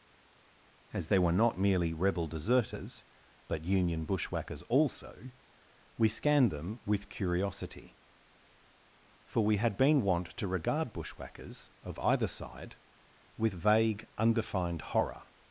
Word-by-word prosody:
As - - -2
they 100 - +4
were 90 -2 +4
not 110 +3 +3
merely 95 -4 +2
Rebel 85 -1 0
deserters, 105 +10 -1 0.4
but 80 - -3
Union 90 -3 +1
bushwhackers 95 +2 -3
also, 130 - 0 0.7
we 110 -1 +4
scanned 135 +1 +4
them 90 +10 -6
with 100 -1 -1
curiosity; 95 0 -3 1.3
for 110 -2 0
we 105 -1 +3
had 110 -2 0
been 140 +1 +5
wont 90 -3 0
to 100 - -4
regard 90 -3 -1
bushwhackers, - - -9
of - - -8
either - - +3
side, - - -5 0.6
with 110 -3 +1
vague, 105 +4 +2
undefined 105 -7 +1
horror. - - -1
100 Hz, 120 wpm, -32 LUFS, 90-110 Hz, 1.3 s, been